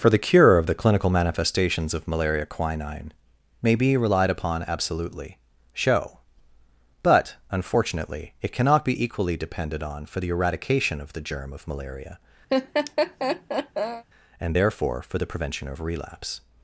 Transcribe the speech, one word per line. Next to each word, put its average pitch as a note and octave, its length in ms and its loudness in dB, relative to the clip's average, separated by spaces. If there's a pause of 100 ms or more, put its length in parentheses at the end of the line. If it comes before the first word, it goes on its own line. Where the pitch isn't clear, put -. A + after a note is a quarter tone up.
For A#2 80 8
the G#2+ 80 6
cure B2+ 400 8
of E2 80 4
the F2+ 80 0
clinical G2 380 4
manifestations E2+ 800 0
of D#2+ 140 -6
malaria D#2 400 0
quinine D#2 640 -6 (480)
may A2+ 140 4
be C3 200 2
relied G2 360 4
upon E2+ 320 -2
absolutely; E2 760 -6 (360)
show - 440 0 (880)
but, C#3+ 320 4 (160)
unfortunately, F#2 920 -4
it - 100 -4
cannot D3 320 2
be B2 200 -2
equally F2+ 340 -2
depended D#2 460 -6
on D2 240 -10
for - 120 -8
the F2+ 100 -4
eradication F2 720 -2
of C#2+ 140 -14
the D#2+ 80 -8
germ C#2 320 -8
of C2+ 140 -14
malaria, C#2 500 -10 (2250)
and E2 160 -2
therefore D#2+ 480 0
for - 160 -8
the - 80 -2
prevention C#2+ 420 -6
of C#2+ 140 -10
relapse. - 600 -8 (240)